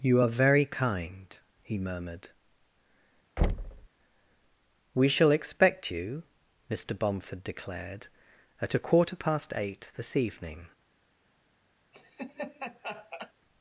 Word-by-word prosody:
"You 125 -2 +6
are 120 -2 +5
very 135 +4 +6
kind," 95 -9 -4 0.3
he 110 - -5
murmured. 90 -2 -7 2.6
"We 130 +1 +5
shall 150 +2 +6
expect 185 - +4
you," 100 - -6 0.4
Mister - - -3
Bomford 95 -3 -4
declared, - - -10 0.5
"at - - -4
a - - +3
quarter 170 +2 +4
past 155 -3 -2
eight 100 -2 -6
this 115 +4 -3
evening." 85 - -3
115 Hz, 90 wpm, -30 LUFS, 95-145 Hz, 2.6 s, You